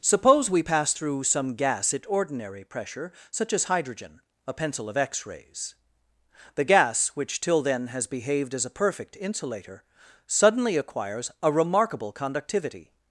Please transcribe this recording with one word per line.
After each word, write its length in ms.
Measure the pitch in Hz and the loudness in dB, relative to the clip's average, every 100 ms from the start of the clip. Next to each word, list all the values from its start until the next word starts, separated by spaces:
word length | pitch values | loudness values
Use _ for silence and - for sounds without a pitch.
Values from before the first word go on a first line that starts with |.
Suppose 460 | - 202 262 294 226 | 4 6 8 6 4
we 140 | 180 | 0
pass 320 | 160 156 147 | 2 0 0
through 320 | - 151 135 | -2 -4 -2
some 320 | 131 147 131 | 0 0 -2
gas 360 | 117 139 107 - | 0 0 0 -2
at 140 | 139 - | -4 -2
ordinary 560 | 196 185 135 104 98 | -2 -2 -6 -8 -12
pressure, 480 | 95 127 101 - 175 - - | -10 -8 -8 -10 -12 -14 -12
such 200 | - 226 | -6 -2
as 120 | 196 | 0
hydrogen, 580 | - 180 135 113 87 76 _ _ - | 2 0 0 -10 -14 -20 _ _ -12
a 60 | |
pencil 380 | 127 156 135 107 | -4 -4 -4 -2
of 60 | 113 | 0
X 280 | 135 - | 0 -2
rays. 480 | 107 80 - - - _ _ _ _ _ _ - - | -10 -14 -14 -12 -12 _ _ _ _ _ _ -20 -10
The 100 | - | -4
gas, 440 | 135 190 127 110 - | 6 6 6 0 -4
which 260 | - 135 - | -4 -6 -4
till 220 | - 165 | 2 2
then 240 | 139 127 123 | 2 -2 -2
has 180 | 127 | -6
behaved 480 | 117 127 117 143 131 | -6 -6 -2 -2 -2
as 100 | 131 | -4
a 60 | 120 | -6
perfect 480 | - 202 - 110 - | 0 0 0 -14 -10
insulator, 680 | 190 214 139 107 92 95 _ _ - _ _ | -8 -6 -8 -8 -12 -18 _ _ -20 _ _
suddenly 500 | - 208 233 240 160 | 6 6 6 0 0
acquires 540 | - - 101 110 123 - | -2 -6 -4 -6 -8 0
a 100 | 160 | 2
remarkable 640 | 151 165 190 220 135 107 | 2 4 4 2 -2 -8
conductivity. 760 | - 135 139 - 202 156 95 78 _ _ | -6 -6 -6 -2 -4 -4 -10 -20 _ _